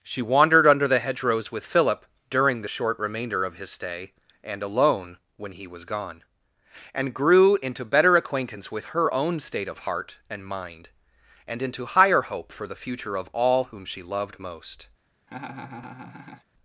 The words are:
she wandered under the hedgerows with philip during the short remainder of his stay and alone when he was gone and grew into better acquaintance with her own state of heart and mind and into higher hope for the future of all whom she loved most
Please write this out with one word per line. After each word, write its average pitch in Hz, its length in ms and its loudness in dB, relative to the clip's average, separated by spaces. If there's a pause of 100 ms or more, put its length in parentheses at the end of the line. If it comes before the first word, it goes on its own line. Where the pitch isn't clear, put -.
she - 180 -6
wandered 151 440 6
under 143 220 6
the 127 120 4
hedgerows 123 520 -2
with 135 140 -6
philip 135 400 2 (240)
during 131 320 2
the 104 80 -8
short 113 320 -2
remainder 107 440 -2
of 87 140 -4
his 95 140 -10
stay 90 420 -8 (320)
and 101 180 -6
alone 101 540 2 (200)
when 101 160 -10
he 95 140 -14
was 87 180 -14
gone 95 380 -6 (720)
and 135 180 -2
grew 185 440 6
into 127 280 -4
better 156 300 4
acquaintance 131 560 -2
with 107 240 -8
her 165 160 2
own 156 300 0
state 101 260 -4
of 85 220 -10
heart 87 300 -6 (100)
and 101 160 -10
mind 90 460 -10 (580)
and 117 140 -4
into 127 240 -4
higher 185 360 4
hope 95 300 -8
for 104 140 -8
the 95 100 -10
future 117 400 -8
of 92 140 -6
all 127 340 2
whom 98 220 -12
she - 160 -10
loved 98 360 -6
most 87 500 -14 (1800)